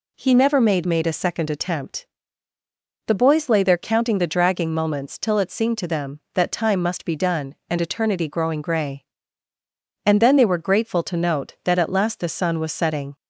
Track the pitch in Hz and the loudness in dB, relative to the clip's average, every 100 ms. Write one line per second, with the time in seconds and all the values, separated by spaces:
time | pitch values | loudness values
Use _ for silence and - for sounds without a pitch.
0 | _ _ 262 247 269 277 226 185 170 165 | _ _ 2 4 4 4 4 2 0 0
1 | 165 160 175 - 156 151 - 160 131 - | -2 -2 -4 -2 -4 -4 -4 -6 -6 -12
2 | _ _ _ _ _ _ _ _ _ _ | _ _ _ _ _ _ _ _ _ _
3 | - 202 247 311 - 208 190 175 - 226 | -4 2 4 4 2 2 4 0 2 0
4 | 233 202 170 180 180 180 165 160 160 143 | 0 0 0 0 0 0 -2 -2 -2 -4
5 | 139 - - 214 190 - 226 226 170 160 | -6 -8 -2 0 -2 -2 -2 -2 -4 -4
6 | 139 147 _ - - - 220 190 170 180 | -6 -12 _ -2 -2 -2 0 0 0 -4
7 | - 156 180 165 135 - _ 175 170 - | -6 -2 0 -2 -6 -14 _ -4 -4 -2
8 | 220 185 156 170 160 156 147 165 147 139 | -2 0 -2 -2 -2 -2 -2 -4 -4 -8
9 | _ _ _ _ _ _ _ _ _ _ | _ _ _ _ _ _ _ _ _ _
10 | - 208 233 285 220 175 175 202 226 175 | 0 4 6 6 4 2 0 0 0 -4
11 | - 170 170 151 - _ - 180 165 190 | -2 -2 0 -2 -4 _ -2 0 0 0
12 | 220 - 202 - 175 165 160 - 165 147 | -2 -2 -6 -2 -2 0 -4 -2 -2 -2
13 | 139 143 | -8 -12